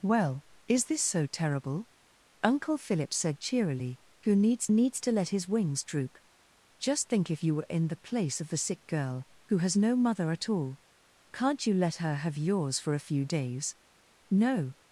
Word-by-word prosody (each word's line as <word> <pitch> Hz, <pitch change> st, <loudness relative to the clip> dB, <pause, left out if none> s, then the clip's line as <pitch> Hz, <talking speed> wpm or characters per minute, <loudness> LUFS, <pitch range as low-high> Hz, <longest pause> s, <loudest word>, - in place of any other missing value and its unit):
"Well, 195 Hz, -, +2 dB, 0.2 s
is 240 Hz, +1 st, +4 dB
this 315 Hz, -1 st, 0 dB
so 165 Hz, -6 st, +3 dB
terrible?" 145 Hz, -, -3 dB, 0.6 s
Uncle 285 Hz, +8 st, +3 dB
Philip 190 Hz, -, -2 dB
said 155 Hz, -4 st, 0 dB
cheerily. 135 Hz, -, -2 dB, 0.2 s
"Who 210 Hz, -2 st, +4 dB
needs 220 Hz, +4 st, +4 dB
needs 240 Hz, +4 st, +4 dB
to 245 Hz, -, +1 dB
let 200 Hz, -7 st, +1 dB
his 195 Hz, -3 st, -1 dB
wings 190 Hz, -10 st, +1 dB
droop? 140 Hz, -4 st, -5 dB, 0.6 s
Just 280 Hz, +3 st, +1 dB
think 195 Hz, -9 st, +1 dB
if 160 Hz, -2 st, -3 dB
you 160 Hz, -2 st, +2 dB
were 155 Hz, -, -4 dB
in 165 Hz, -1 st, +1 dB
the 165 Hz, 0 st, -5 dB
place 190 Hz, -, -2 dB
of 155 Hz, -, -7 dB
the 160 Hz, -, -3 dB
sick 180 Hz, +4 st, -2 dB
girl, 130 Hz, -5 st, -3 dB, 0.2 s
who 205 Hz, -4 st, +3 dB
has 185 Hz, +2 st, +2 dB
no 220 Hz, +4 st, +5 dB
mother 225 Hz, -10 st, +2 dB
at 165 Hz, +7 st, -3 dB
all! 140 Hz, -10 st, -2 dB, 0.5 s
Can't 270 Hz, +3 st, 0 dB
you 220 Hz, -, +3 dB
let 180 Hz, -4 st, +2 dB
her 160 Hz, -3 st, -2 dB
have 150 Hz, +1 st, -4 dB
yours 150 Hz, -4 st, +1 dB
for 150 Hz, -, -2 dB
a 145 Hz, -, 0 dB
few 145 Hz, -1 st, -2 dB
days? 135 Hz, -2 st, -3 dB, 0.5 s
No? 200 Hz, -, +3 dB
170 Hz, 185 wpm, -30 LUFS, 145-220 Hz, 0.6 s, no